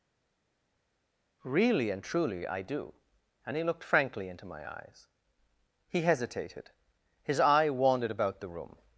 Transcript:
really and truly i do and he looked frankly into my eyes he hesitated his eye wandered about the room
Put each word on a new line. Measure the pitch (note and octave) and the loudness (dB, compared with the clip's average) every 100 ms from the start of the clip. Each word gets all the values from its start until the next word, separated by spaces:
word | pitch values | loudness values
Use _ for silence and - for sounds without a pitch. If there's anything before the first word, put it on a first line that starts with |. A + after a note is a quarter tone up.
| _ _ _ _ _ _ _ _ _ _ _ _ _ _ | _ _ _ _ _ _ _ _ _ _ _ _ _ _
really | C3 C#3+ A#3+ F#3+ A2 | -2 2 4 4 0
and | F#2+ | -2
truly | - F3 D3+ F#2 - | -2 0 0 -2 -4
i | F#2+ | -6
do | G2 C#3+ D#2+ _ _ _ _ _ - | -4 -6 -8 _ _ _ _ _ -8
and | D3 | -4
he | |
looked | E3 E3 | -2 -4
frankly | - E3 C3+ A2 F#2 | 2 2 2 -4 -8
into | F2+ | -10
my | F#2+ D2+ D2 | -12 -12 -12
eyes | D#2+ - - _ _ _ _ _ _ _ _ _ | -12 -16 -20 _ _ _ _ _ _ _ _ _
he | F3+ | 0
hesitated | E3 C#3+ A#2 G#2 E2 - - _ _ _ _ _ | 2 2 0 -6 -8 -12 -20 _ _ _ _ _
his | - C#3+ | -2 2
eye | C#3+ D3 D#3 | 6 6 4
wandered | B2+ C3 B2+ A#2 | 4 4 4 0
about | A2 G2+ - | 0 -2 -2
the | F#2+ | -10
room | E2+ C#2+ - _ | -10 -12 -16 _